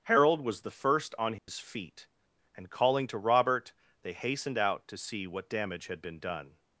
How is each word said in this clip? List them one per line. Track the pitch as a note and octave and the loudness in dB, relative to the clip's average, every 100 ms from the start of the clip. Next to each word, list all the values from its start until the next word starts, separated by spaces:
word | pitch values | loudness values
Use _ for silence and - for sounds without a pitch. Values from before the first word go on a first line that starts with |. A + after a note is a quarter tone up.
Harold | - C#3 D3 E3 | 4 6 6 4
was | B2 G2+ | -2 -4
the | G#2+ | -8
first | - C3+ D3+ - - | -2 2 2 0 -4
on | A2+ | -4
his | A2 - - | -4 -10 -14
feet, | - A#2+ E2+ - - _ _ _ _ | -12 -12 -12 -16 -20 _ _ _ _
and | - F#2 | -18 -16
calling | - B2+ C3+ | 2 4 4
to | C3+ A2 | -2 -4
Robert, | A2 B2 B2 B2+ - _ _ _ | 4 4 6 0 -4 _ _ _
they | F#2 | -12
hastened | E2+ A#2+ C3+ C#3+ A#2+ | -6 -6 -4 -4 0
out | G2+ F2+ - | 0 0 -8
to | G2 | -14
see | - G#2+ F#2+ | -10 -8 -8
what | F#2 - | -10 -6
damage | A2 G2+ F2 - | -4 -4 -6 -10
had | F2 | -10
been | F2 D#2+ | -10 -10
done. | F2+ E2 C#2 _ _ _ | -8 -8 -10 _ _ _